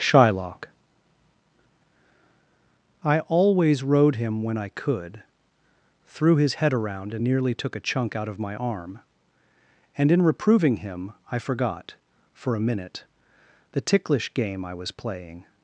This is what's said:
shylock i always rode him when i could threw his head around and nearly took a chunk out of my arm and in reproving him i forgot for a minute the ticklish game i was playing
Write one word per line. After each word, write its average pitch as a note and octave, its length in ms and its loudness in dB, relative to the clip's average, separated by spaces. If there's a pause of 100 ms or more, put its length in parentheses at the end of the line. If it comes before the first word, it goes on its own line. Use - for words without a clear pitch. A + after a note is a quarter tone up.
shylock G2 680 4 (2250)
i D3+ 140 4
always E3 640 2
rode C#3+ 320 4
him A2 260 -4
when A2+ 160 -4
i G2+ 120 -6
could G#2 520 -6 (880)
threw D#3+ 300 4
his C#3+ 180 2
head D3+ 180 0
around G#2 400 -6
and A2+ 100 -4
nearly B2+ 320 0
took - 220 -6
a G#2 60 -8
chunk - 340 -4
out G#2+ 140 -4
of G2 100 -10
my G#2 160 -6
arm G#2+ 480 -8 (960)
and C#3+ 140 4
in F3 120 4
reproving E3+ 540 4
him F#2 360 -10 (180)
i A#2+ 80 -4
forgot A#2 560 -4 (400)
for B2 200 -4
a G#2 60 -4
minute G#2+ 440 -4 (680)
the C#3 100 -4
ticklish D#3+ 520 -2
game G2 320 -4
i F2+ 100 -10
was F2+ 160 -10
playing F2+ 540 -12 (180)